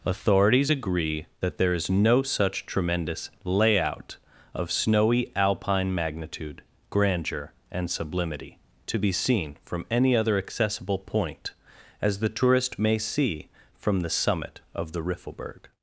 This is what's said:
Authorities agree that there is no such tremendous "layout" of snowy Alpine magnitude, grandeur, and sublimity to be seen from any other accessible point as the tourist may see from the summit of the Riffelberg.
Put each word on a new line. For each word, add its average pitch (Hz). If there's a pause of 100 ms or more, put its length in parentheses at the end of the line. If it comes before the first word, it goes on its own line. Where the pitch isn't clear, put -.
Authorities 107
agree 87 (140)
that 90
there 92
is 85
no 107
such -
tremendous 87 (140)
"layout" 92 (380)
of 87
snowy 110
Alpine 98
magnitude, 80 (280)
grandeur, 87 (180)
and 90
sublimity 80 (280)
to -
be 98
seen 87
from -
any 127
other 110
accessible 98
point - (480)
as 101
the 110
tourist 127
may 110
see 104 (260)
from 98
the 85
summit - (120)
of 82
the 82
Riffelberg. - (140)